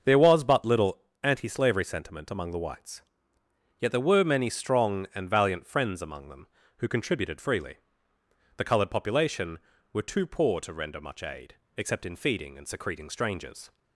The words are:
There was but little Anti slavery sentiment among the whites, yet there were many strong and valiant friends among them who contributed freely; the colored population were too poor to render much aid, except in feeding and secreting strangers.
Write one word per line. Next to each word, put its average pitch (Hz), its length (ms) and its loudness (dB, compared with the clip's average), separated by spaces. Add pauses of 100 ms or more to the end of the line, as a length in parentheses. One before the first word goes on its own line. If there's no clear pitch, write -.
There 135 160 6
was 165 240 8
but 123 220 4
little 113 320 2 (260)
Anti 139 260 0
slavery 104 360 2
sentiment 80 460 -10
among 92 180 -6
the 85 80 -6
whites, - 460 -8 (760)
yet 117 140 -2
there 127 160 0
were 196 160 6
many 135 260 2
strong 107 640 0
and 95 160 -8
valiant 98 380 2
friends 104 340 -2
among 73 280 -10
them 71 180 -18 (300)
who 120 100 -6
contributed 110 520 -4
freely; 80 380 -4 (800)
the 104 60 -4
colored 101 260 2
population 104 680 -2 (340)
were 104 80 0
too 190 240 -2
poor 117 360 0
to - 120 -12
render 78 260 -8
much 73 220 -12
aid, 65 320 -12 (240)
except 104 300 -4
in 87 80 -8
feeding 80 420 -4
and 71 100 -16
secreting 80 400 -8
strangers. 92 600 -6 (260)